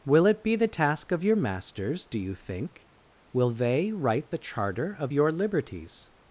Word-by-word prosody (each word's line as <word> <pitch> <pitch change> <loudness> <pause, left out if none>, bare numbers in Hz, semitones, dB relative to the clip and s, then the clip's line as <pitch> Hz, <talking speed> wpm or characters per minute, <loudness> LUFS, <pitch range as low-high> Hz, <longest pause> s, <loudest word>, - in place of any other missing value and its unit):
Will 155 +4 +6
it 215 +1 +4
be 225 0 +3
the 225 0 +3
task 150 -5 0
of 175 -1 0
your 215 +2 +5
masters, 105 - -3
do 115 - -5
you 95 -2 -4
think, 95 -1 -9 0.5
will 125 -1 +3
they 125 - +1
write 160 -7 -1
the 165 - -3
charter 105 - -4
of 145 -2 -4
your 145 +2 +4
liberties? 160 - -4
150 Hz, 180 wpm, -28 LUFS, 115-190 Hz, 0.5 s, Will